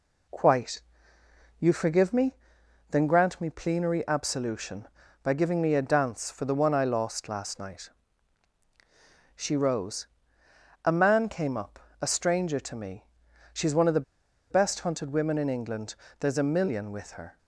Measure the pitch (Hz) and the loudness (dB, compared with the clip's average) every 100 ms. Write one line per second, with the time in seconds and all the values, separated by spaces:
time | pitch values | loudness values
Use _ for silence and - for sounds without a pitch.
0 | _ _ _ - 165 131 113 - _ _ | _ _ _ 2 4 4 -2 -12 _ _
1 | _ _ _ _ _ _ 165 - 170 165 | _ _ _ _ _ _ 2 2 2 2
2 | 185 247 262 _ _ _ _ _ _ 147 | 2 2 0 _ _ _ _ _ _ 0
3 | 151 170 185 - 165 - 170 170 175 170 | 4 4 4 0 -8 -4 -4 -2 0 -2
4 | - 147 - 135 120 110 - 98 - _ | 0 -2 -2 -4 -4 -6 -8 -12 -14 _
5 | - _ 131 143 170 175 160 147 135 147 | -20 _ -2 0 0 2 2 2 4 2
6 | 131 107 - - 131 139 151 143 131 117 | 2 -4 -12 -6 -4 0 2 2 0 0
7 | 110 - - 104 101 - 98 87 - _ | -2 -8 -8 -8 -8 -10 -12 -14 -20 _
8 | _ _ _ _ _ _ _ _ _ _ | _ _ _ _ _ _ _ _ _ _
9 | _ _ _ - - 147 139 120 95 - | _ _ _ -12 -4 0 2 0 -4 -10
10 | - _ _ _ _ _ _ _ - 170 | -14 _ _ _ _ _ _ _ 0 4
11 | 190 220 220 - 147 123 101 - _ _ | 4 4 2 -4 -4 -4 -8 -16 _ _
12 | 143 - 180 175 180 139 - 120 101 92 | -4 -2 0 0 0 -4 -6 -10 -10 -12
13 | _ _ _ _ - - 160 147 170 156 | _ _ _ _ -14 -4 0 4 4 2
14 | 135 _ _ _ _ 185 196 - 180 156 | -2 _ _ _ _ 2 2 0 -4 -4
15 | 143 151 156 151 143 127 113 110 107 - | -2 -2 0 0 0 -2 -4 -6 -8 -14
16 | - _ 143 135 143 165 190 110 104 101 | -20 _ -2 0 0 2 0 -2 -6 -10
17 | - - 85 _ | -12 -16 -16 _